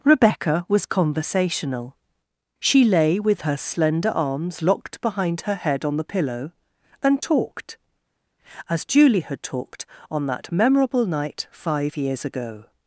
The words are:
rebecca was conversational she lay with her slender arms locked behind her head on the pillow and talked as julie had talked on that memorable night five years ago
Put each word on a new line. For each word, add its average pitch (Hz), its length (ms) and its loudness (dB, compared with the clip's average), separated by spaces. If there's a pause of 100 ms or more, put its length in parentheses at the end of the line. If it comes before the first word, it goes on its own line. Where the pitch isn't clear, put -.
rebecca 175 640 4
was 196 200 0
conversational 151 1080 -2 (640)
she - 240 4
lay 175 360 4
with 208 220 0
her 151 140 0
slender 160 540 0
arms 156 540 -2
locked - 360 -2
behind 185 420 -2
her 208 120 -4
head 160 320 -2
on 147 120 -2
the 151 140 -6
pillow 139 420 -4 (500)
and 277 180 2
talked - 600 -4 (880)
as 165 160 -2
julie 254 400 4
had - 180 -8
talked - 440 -8 (260)
on 147 140 -2
that - 260 -6
memorable 247 540 2
night 151 440 -6
five 147 460 -4
years 135 300 -4
ago 113 420 -8 (200)